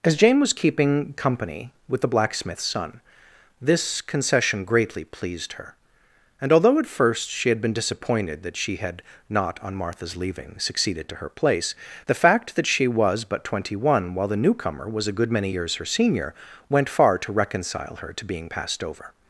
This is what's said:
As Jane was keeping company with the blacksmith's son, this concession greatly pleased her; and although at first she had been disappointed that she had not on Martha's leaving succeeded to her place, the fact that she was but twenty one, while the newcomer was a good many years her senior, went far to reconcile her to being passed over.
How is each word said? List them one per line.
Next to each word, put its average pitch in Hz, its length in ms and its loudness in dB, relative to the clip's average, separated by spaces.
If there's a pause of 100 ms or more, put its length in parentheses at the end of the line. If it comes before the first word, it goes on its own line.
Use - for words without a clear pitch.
As 160 120 4
Jane 233 240 8
was 285 140 2
keeping 143 600 2
company 120 560 -2 (180)
with 120 140 -2
the - 60 -12
blacksmith's - 580 -2
son, - 360 -6 (600)
this 156 400 0
concession 123 640 0
greatly 110 380 2
pleased 87 500 -8
her; - 220 -14 (680)
and 139 100 2
although 214 280 8
at 269 80 -2
first - 420 2
she - 200 0
had 113 120 2
been 113 120 0
disappointed 104 680 -2
that 87 160 -8
she 98 200 -4
had 87 260 -8 (260)
not 98 320 0
on 95 140 -8
Martha's 87 400 -6
leaving 87 420 -8
succeeded - 500 -4
to - 100 -12
her - 120 -10
place, 110 460 -2 (300)
the 139 80 2
fact 202 420 4
that 160 100 -2
she - 220 0
was 110 380 2
but 101 180 -6
twenty 101 320 -4
one, 101 380 0
while 95 140 0
the 104 100 -2
newcomer 104 500 0
was 107 180 -4
a 107 60 0
good 113 220 0
many 101 160 0
years 87 280 -4
her 82 80 -8
senior, 127 500 0 (340)
went 143 200 4
far 110 280 6
to - 160 -6
reconcile 98 640 -2
her 80 180 -12
to - 120 -10
being 82 260 -8
passed - 340 -6
over. - 300 -10 (160)